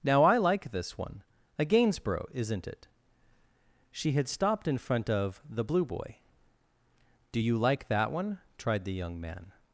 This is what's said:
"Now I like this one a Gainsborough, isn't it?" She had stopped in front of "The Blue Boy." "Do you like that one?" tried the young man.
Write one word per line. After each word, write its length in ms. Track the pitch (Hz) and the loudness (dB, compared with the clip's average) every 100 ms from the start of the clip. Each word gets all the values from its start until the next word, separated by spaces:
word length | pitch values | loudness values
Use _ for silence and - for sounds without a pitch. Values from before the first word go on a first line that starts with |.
"Now 200 | 143 139 | 4 6
I 140 | 160 233 | 6 6
like 340 | 170 196 - | 2 0 -2
this 260 | 95 87 - | -6 -6 -8
one 260 | - 101 - _ _ - | -10 -10 -20 _ _ -4
a 60 | |
Gainsborough, 640 | 151 220 233 - 110 90 - | 2 4 4 0 -2 -4 -4
isn't 360 | 131 110 101 - | -6 -4 -4 -6
it?" 200 | - - _ _ _ _ _ _ _ _ _ _ | -14 -20 _ _ _ _ _ _ _ _ _ _
She 220 | - 160 | -4 0
had 140 | 139 131 | 0 -2
stopped 400 | - 196 214 - | -2 0 0 -2
in 100 | 131 | -4
front 320 | - 120 110 | -2 -2 0
of 320 | 104 98 92 147 | 0 0 -4 -10
"The 140 | 113 | -6
Blue 220 | 110 175 | 0 0
Boy." 320 | 151 - - - _ _ _ _ _ _ _ _ _ _ _ | 0 -6 -10 -16 _ _ _ _ _ _ _ _ _ _ _
"Do 80 | 113 | 0
you 200 | 113 113 | 2 4
like 300 | 120 139 - | 2 2 0
that 240 | 107 110 | 0 0
one?" 280 | 156 208 196 _ - | -2 -6 -8 _ -6
tried 280 | 117 107 95 | -2 -2 -2
the 80 | |
young 260 | 92 87 85 | -4 -4 -6
man. 320 | 80 85 101 _ _ | -8 -10 -16 _ _